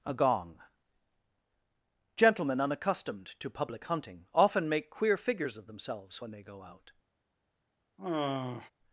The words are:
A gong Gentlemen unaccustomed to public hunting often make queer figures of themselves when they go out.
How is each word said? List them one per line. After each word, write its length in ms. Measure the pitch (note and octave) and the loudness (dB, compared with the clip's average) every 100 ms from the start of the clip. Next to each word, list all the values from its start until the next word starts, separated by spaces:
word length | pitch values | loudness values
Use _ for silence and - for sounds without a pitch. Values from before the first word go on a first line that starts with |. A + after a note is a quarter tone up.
A 120 | - | -6
gong 420 | B2+ C3+ A2 F2 - - _ _ _ _ _ _ _ _ _ _ _ _ _ _ | 2 4 4 -2 -16 -20 _ _ _ _ _ _ _ _ _ _ _ _ _ _
Gentlemen 440 | - A3+ G#3+ C#3+ C3 | 6 6 6 0 0
unaccustomed 680 | C#3+ D3 G3 F3+ - G#2 F#2 - | 0 0 0 0 -2 -8 -12 -10
to 120 | - | -10
public 340 | - C#3+ A2+ | -6 -6 -6
hunting 400 | - E3 A#2 F2 F2 | -4 -4 -4 -16 0
often 340 | - G3 G3+ D#3 | 6 6 6 2
make 220 | D#3 - | 0 -2
queer 260 | - A3 | -2 2
figures 440 | G3 - A3 D3 G#2+ | 2 0 -2 -4 -6
of 80 | G#2 | -14
themselves 560 | G#2+ - A2 F#2+ - | -10 -8 -8 -8 -10
when 100 | A#2 | -10
they 100 | G#2+ | -12
go 220 | G2+ G2+ | -14 -16
out. 300 | F#2+ E2+ - _ _ _ _ _ _ _ _ _ _ - F#3+ D#3 C#3+ C3+ B2+ A#2 - _ _ | -16 -20 -20 _ _ _ _ _ _ _ _ _ _ -12 -6 -2 -2 -2 -6 -8 -14 _ _